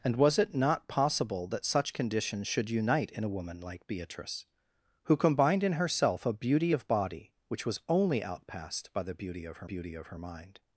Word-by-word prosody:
And 125 Hz, -3 st, +1 dB
was 145 Hz, -, +6 dB
it 210 Hz, -, +3 dB
not 140 Hz, +4 st, +2 dB
possible 110 Hz, -10 st, 0 dB
that -, -, -5 dB
such 145 Hz, -1 st, +2 dB
conditions 110 Hz, -4 st, -2 dB
should 115 Hz, -3 st, 0 dB
unite 115 Hz, +7 st, +1 dB
in 110 Hz, -, -6 dB
a 110 Hz, -, -1 dB
woman 90 Hz, -3 st, -7 dB
like 90 Hz, 0 st, -12 dB
Beatrice, 90 Hz, -6 st, -7 dB, 0.6 s
who 155 Hz, -, +5 dB
combined 150 Hz, +5 st, +4 dB
in 195 Hz, -2 st, +3 dB
herself 155 Hz, -, +1 dB
a 120 Hz, -, +2 dB
beauty 145 Hz, +10 st, +2 dB
of 125 Hz, -10 st, +1 dB
body 95 Hz, -7 st, -2 dB, 0.2 s
which -, -, -5 dB
was -, -, -3 dB
only 175 Hz, -1 st, +3 dB
outpassed 90 Hz, -, -8 dB
by -, -, -2 dB
the -, -, -8 dB
beauty 90 Hz, -3 st, -9 dB
of 80 Hz, -, -11 dB
her -, -, -14 dB
beauty 90 Hz, -3 st, -9 dB
of 80 Hz, -, -11 dB
her 85 Hz, -, -14 dB
mind? 85 Hz, +2 st, -13 dB
110 Hz, 200 wpm, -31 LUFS, 90-150 Hz, 0.6 s, was